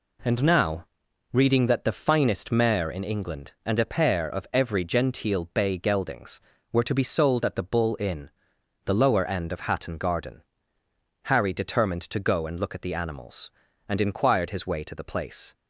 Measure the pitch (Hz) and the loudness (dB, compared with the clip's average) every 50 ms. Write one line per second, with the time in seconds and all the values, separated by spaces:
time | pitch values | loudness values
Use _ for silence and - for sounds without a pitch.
0 | _ _ _ _ - 123 120 117 135 160 175 156 101 80 80 85 - _ _ _ | _ _ _ _ -2 0 0 2 4 4 4 4 2 0 -2 -6 -10 _ _ _
1 | _ _ _ _ _ _ - 127 135 131 135 131 123 113 120 - _ 117 - - | _ _ _ _ _ _ 2 2 4 4 4 4 4 4 2 2 _ -2 -2 0
2 | - - 156 156 143 120 101 - - - 113 117 120 117 110 92 82 80 - 92 | 0 2 4 4 4 2 2 0 -2 0 2 4 4 4 2 2 0 -2 -4 -6
3 | 98 90 107 104 92 87 78 71 71 - _ _ _ 110 110 113 113 - - 165 | -4 -4 -4 -4 -4 -6 -6 -8 -10 -16 _ _ _ -2 0 0 0 0 0 0
4 | 165 131 101 87 80 76 - 95 - - - 127 135 117 104 95 90 85 - 120 | 2 2 2 0 -2 -2 -4 -6 -8 -2 0 0 0 2 0 -2 -2 2 0 2
5 | 127 131 123 - - 107 101 90 85 - _ 113 101 98 95 87 - 104 101 98 | 2 2 -2 -2 -2 0 0 0 -2 -2 _ 0 0 0 0 0 0 0 0 0
6 | 92 85 65 58 - - - - _ _ _ _ _ _ - 117 117 - 135 135 | -2 -4 -8 -10 -10 -12 -12 -12 _ _ _ _ _ _ 0 0 2 2 0 0
7 | 131 - - - 151 139 127 120 120 104 - - 92 - - 117 113 113 113 - | 0 0 2 2 4 4 4 2 0 -2 -2 -4 -4 0 0 2 2 2 0 -2
8 | 104 98 87 76 71 69 _ _ _ _ _ _ _ _ _ _ _ - 95 107 | -2 -4 -4 -4 -8 -14 _ _ _ _ _ _ _ _ _ _ _ 0 2 4
9 | 131 139 117 98 87 - 98 90 85 82 87 - - - 98 87 - - 82 78 | 4 4 4 2 2 0 -2 -4 -2 -4 -6 -6 -2 -4 -4 -4 -4 -8 -8 -4
10 | - 90 87 85 76 62 53 - _ _ _ _ _ _ _ _ _ _ _ _ | -2 -2 -2 -2 -4 -8 -14 -16 _ _ _ _ _ _ _ _ _ _ _ _
11 | _ _ _ _ _ - 139 123 104 98 92 - 95 - - 120 110 98 87 87 | _ _ _ _ _ 0 2 2 2 2 0 -2 -4 0 2 2 2 2 0 -4
12 | - - - 107 95 - 98 85 80 78 85 85 98 - - 90 - 90 85 85 | -6 -6 -6 -2 0 0 0 0 -2 -4 -4 -4 -4 -4 -4 -8 -6 -4 -4 -2
13 | 85 82 73 65 62 55 - - - - _ _ _ _ _ _ _ - 101 95 | -4 -4 -6 -10 -12 -12 -10 -10 -12 -12 _ _ _ _ _ _ _ -4 0 0
14 | 104 101 - - - 131 113 95 87 - - 90 - 92 87 78 76 - 82 78 | 0 0 0 2 2 4 4 2 0 -2 -4 -6 -4 -2 -4 -4 -4 -8 -10 -12
15 | 78 - - 92 76 62 - - - - - _ _ | -12 -6 -6 -6 -6 -6 -8 -10 -10 -12 -14 _ _